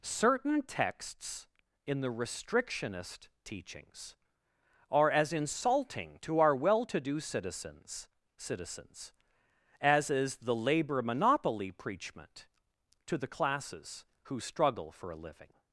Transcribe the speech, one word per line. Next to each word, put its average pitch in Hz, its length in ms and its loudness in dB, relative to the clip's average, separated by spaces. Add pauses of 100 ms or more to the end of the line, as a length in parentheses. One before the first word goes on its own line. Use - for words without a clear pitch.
Certain 269 600 2
texts - 840 -4 (380)
in 139 160 0
the 131 80 -2
restrictionist 117 1160 -4 (160)
teachings - 720 -12 (720)
are 147 220 6
as 147 200 4
insulting 147 920 0
to 160 180 0
our 151 160 8
well 202 300 4
to 196 140 -2
do 143 200 -2
citizens 90 880 -8 (260)
citizens - 800 -10 (680)
as 147 280 4
is 135 280 0
the 117 180 0
labor 135 480 2
monopoly 120 680 0
preachment - 760 -12 (600)
to 170 100 -2
the 135 100 -4
classes 139 760 -6 (200)
who 127 140 -6
struggle 110 540 0
for - 180 -10
a 80 60 -8
living. 80 340 -14 (220)